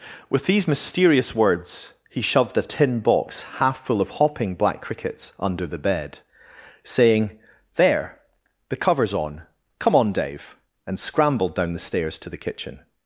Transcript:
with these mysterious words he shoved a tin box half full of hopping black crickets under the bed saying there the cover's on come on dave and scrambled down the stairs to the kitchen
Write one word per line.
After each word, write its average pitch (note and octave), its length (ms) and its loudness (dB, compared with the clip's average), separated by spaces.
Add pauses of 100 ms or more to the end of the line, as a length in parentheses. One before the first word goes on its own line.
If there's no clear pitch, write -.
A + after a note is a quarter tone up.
(280)
with C3+ 160 -2
these G3+ 220 2
mysterious D3+ 680 2
words F#2+ 580 0 (160)
he - 120 -6
shoved - 360 2
a G#2+ 40 2
tin B2+ 380 0
box G#2+ 440 2 (160)
half C3+ 180 0
full G#2+ 240 -2
of F#2 100 -2
hopping C3 440 -2
black F#2+ 260 0
crickets - 580 -6
under F#2 260 -2
the D#2+ 120 -8
bed D#2 420 -4 (640)
saying A2 560 4 (360)
there A#2 440 0 (500)
the C3 60 -4
cover's B2+ 380 0
on D#2 340 -6 (320)
come - 160 2
on A2+ 160 4
dave D2 460 -6 (280)
and F#2+ 140 -4
scrambled B2 560 0
down F2 160 -2
the E2+ 80 -6
stairs E2 400 -2
to - 100 -12
the D#2+ 80 -12
kitchen - 440 -12 (240)